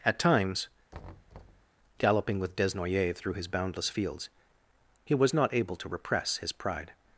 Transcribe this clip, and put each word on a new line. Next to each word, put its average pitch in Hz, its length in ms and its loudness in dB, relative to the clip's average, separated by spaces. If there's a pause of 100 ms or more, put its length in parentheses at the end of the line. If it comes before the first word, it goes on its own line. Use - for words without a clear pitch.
At 113 140 2
times, 101 500 2 (1300)
galloping 104 400 2
with 90 180 -4
Desnoyers 92 600 0
through 92 180 -4
his 90 140 -6
boundless 92 420 -4
fields, 90 420 -4 (760)
he 156 100 2
was 131 200 4
not 147 180 2
able 110 240 0
to - 120 -12
repress - 500 -2
his - 140 -8
pride. 85 400 -6 (260)